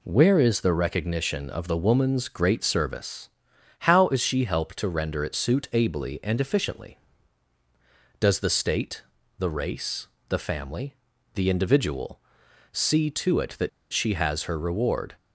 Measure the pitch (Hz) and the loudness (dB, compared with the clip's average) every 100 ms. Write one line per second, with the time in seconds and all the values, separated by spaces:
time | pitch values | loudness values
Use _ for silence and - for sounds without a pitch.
0 | - 95 180 190 120 107 92 82 85 90 | 0 4 6 6 4 4 2 2 0 0
1 | 80 85 - 71 71 - 87 85 98 127 | -2 -4 -4 -6 -6 -6 -2 0 2 2
2 | 131 135 - - 87 110 - 87 71 64 | 2 0 -4 0 2 2 0 0 -2 -4
3 | - - - _ _ _ _ _ - 175 | -10 -14 -18 _ _ _ _ _ 4 6
4 | 185 131 - 131 123 80 80 - 98 82 | 6 2 0 0 2 0 0 -4 -2 0
5 | 78 76 73 - - 135 - - 113 73 | -2 -2 -4 -4 0 0 2 0 0 0
6 | 65 69 - 117 131 202 - - - - | -4 -6 -2 -2 0 -2 -2 -8 -14 -20
7 | _ _ _ _ _ _ _ _ _ _ | _ _ _ _ _ _ _ _ _ _
8 | _ _ 104 95 92 - - 82 - - | _ _ 2 2 0 0 0 -2 -4 -10
9 | _ _ _ - 92 76 80 - - - | _ _ _ -4 -4 -2 -4 -6 -8 -10
10 | - _ _ 92 - 78 69 85 139 _ | -12 _ _ -4 -2 -6 -6 -8 -8 _
11 | _ _ _ - 92 92 92 139 98 67 | _ _ _ -2 0 2 4 2 2 -4
12 | 60 - _ _ _ _ _ - - 156 | -8 -12 _ _ _ _ _ -6 0 0
13 | 151 - - 139 64 - 87 _ _ - | 0 -2 0 0 -2 -4 -6 _ _ -4
14 | 113 87 80 78 - 82 85 90 120 58 | -2 0 0 0 -4 -4 -2 -2 0 -2
15 | - - _ | -6 -14 _